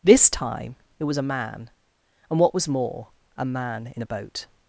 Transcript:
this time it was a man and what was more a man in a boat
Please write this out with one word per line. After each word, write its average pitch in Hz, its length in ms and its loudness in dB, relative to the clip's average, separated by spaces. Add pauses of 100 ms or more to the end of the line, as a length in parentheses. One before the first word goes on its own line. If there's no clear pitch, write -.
this 220 280 8
time 117 460 -8 (220)
it - 40 -4
was 147 160 0
a 139 120 -4
man 113 380 -8 (640)
and 160 80 0
what 175 160 4
was 185 120 -2
more 127 420 -6 (280)
a 131 80 -6
man 123 500 -8
in 117 80 -8
a 113 40 -6
boat 104 420 -10 (220)